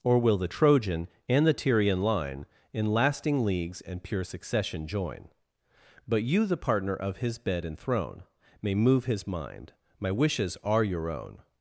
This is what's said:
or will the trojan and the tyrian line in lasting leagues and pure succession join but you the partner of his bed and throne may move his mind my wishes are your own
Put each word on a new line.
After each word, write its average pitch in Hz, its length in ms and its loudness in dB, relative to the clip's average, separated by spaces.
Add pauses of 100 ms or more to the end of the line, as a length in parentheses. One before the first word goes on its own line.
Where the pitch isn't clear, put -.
or 123 160 4
will 117 180 4
the 90 100 0
trojan 98 600 4 (220)
and 143 180 4
the 151 60 4
tyrian 101 480 2
line 73 460 -2 (260)
in 107 200 0
lasting 139 520 0
leagues 90 360 -2
and 92 220 -10
pure 92 220 -4
succession 90 640 -4
join 87 420 -6 (800)
but 110 160 0
you 180 220 2
the 185 120 -2
partner 98 380 -2
of 95 220 -6
his 117 220 -4
bed 87 260 -2
and 78 140 -8
throne 87 440 -4 (380)
may 98 140 0
move 120 300 4
his 107 220 -4
mind 64 460 -8 (260)
my 98 120 -2
wishes 107 520 0
are 107 200 2
your 87 260 -2
own 53 320 -8 (200)